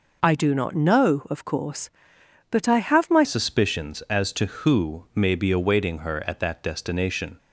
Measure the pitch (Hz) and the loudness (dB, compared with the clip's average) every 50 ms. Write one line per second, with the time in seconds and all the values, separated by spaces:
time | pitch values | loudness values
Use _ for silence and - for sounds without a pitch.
0 | _ _ _ _ - 170 156 - 156 147 143 135 127 - - 160 147 170 214 262 | _ _ _ _ 2 2 2 2 2 0 0 0 -2 -4 -2 0 2 4 4 4
1 | 269 196 143 143 - - - - - - - 139 - 147 147 - - - _ _ | 4 2 2 0 -2 -8 -10 -10 -6 -6 -6 -6 -6 -8 -10 -12 -14 -16 _ _
2 | _ _ _ _ _ _ _ _ _ _ - 226 - 240 233 233 190 - 294 320 | _ _ _ _ _ _ _ _ _ _ -2 0 2 2 0 2 2 2 2 2
3 | 330 - 339 311 294 - - 117 - - - 120 104 - - - 76 73 76 - | 4 4 4 4 4 2 0 -4 -4 0 2 2 2 2 0 -6 -8 -8 -12 -14
4 | - - 107 101 98 - - - 107 95 - - - 156 143 107 85 78 78 82 | -6 -2 -2 0 0 -2 -2 -4 -4 -4 -4 -2 0 2 2 2 0 -2 -6 -12
5 | - _ _ 107 101 95 92 85 101 95 92 90 90 101 101 104 95 87 82 76 | -14 _ _ 0 2 2 2 2 0 0 2 2 2 2 2 2 0 -2 -6 -6
6 | 80 82 78 76 - - - _ 90 85 80 _ - 82 78 - - - 87 87 | -6 -6 -6 -4 -6 -8 -6 _ -4 -6 -4 _ -8 -8 -8 -6 -6 -4 -2 -2
7 | 92 92 - - 85 - 87 - _ _ | -2 -2 -2 -6 -8 -10 -12 -18 _ _